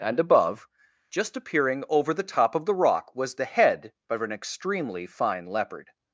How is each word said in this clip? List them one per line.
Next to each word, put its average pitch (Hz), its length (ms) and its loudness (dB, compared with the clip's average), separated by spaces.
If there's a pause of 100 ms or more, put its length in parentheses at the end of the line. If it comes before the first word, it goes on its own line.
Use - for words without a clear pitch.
And 113 180 0
above, 117 480 4 (440)
just 214 260 -4
appearing 135 500 -2
over 151 260 2
the 175 100 -4
top 127 320 0
of 156 100 -2
the 208 80 0
rock, 135 420 2
was 127 200 -6
the 131 100 -4
head 110 480 2 (140)
of 113 140 -2
an 107 100 -4
extremely 110 760 -8
fine 92 400 -4
leopard. 92 440 -6 (240)